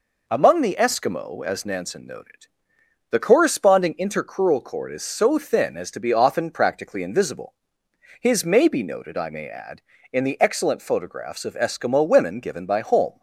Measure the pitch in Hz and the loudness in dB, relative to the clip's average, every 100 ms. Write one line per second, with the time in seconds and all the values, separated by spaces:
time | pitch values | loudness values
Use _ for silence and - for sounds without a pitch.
0 | _ _ _ 117 208 339 233 - 143 - | _ _ _ 4 6 6 0 0 -2 0
1 | 117 80 50 - 78 98 101 92 87 73 | -4 -6 -10 -10 -6 -6 -6 -6 -8 -14
2 | 64 58 - _ _ _ _ _ _ _ | -16 -18 -18 _ _ _ _ _ _ _
3 | _ 120 - 277 311 - 202 190 180 156 | _ -4 6 6 6 4 4 4 2 -4
4 | 196 196 - - 190 135 - 76 65 76 | -4 -4 -6 -2 0 0 -2 -10 -8 -10
5 | - - 226 302 - 214 110 76 90 - | -10 0 2 2 0 -2 -2 -4 -10 -6
6 | 120 113 131 - 165 - 101 - 95 101 | 0 4 4 2 -6 0 0 0 -10 -8
7 | 90 135 175 104 - _ _ _ _ _ | -2 -2 -2 -6 -14 _ _ _ _ _
8 | _ - 240 214 165 208 320 139 87 60 | _ -2 0 0 4 4 4 2 -4 -8
9 | 78 90 80 78 71 58 53 76 _ _ | -8 -8 -6 -8 -12 -14 -16 -18 _ _
10 | _ 131 135 - - - 170 113 - 110 | _ -2 -2 0 0 2 -2 -2 -2 -4
11 | 87 64 62 - 107 - 113 - 123 139 | -4 -12 -14 -10 -10 -4 -6 -4 0 0
12 | 156 262 98 110 90 78 92 104 - 226 | 4 4 2 -6 -10 -10 -4 -4 0 0
13 | 90 _ | 0 _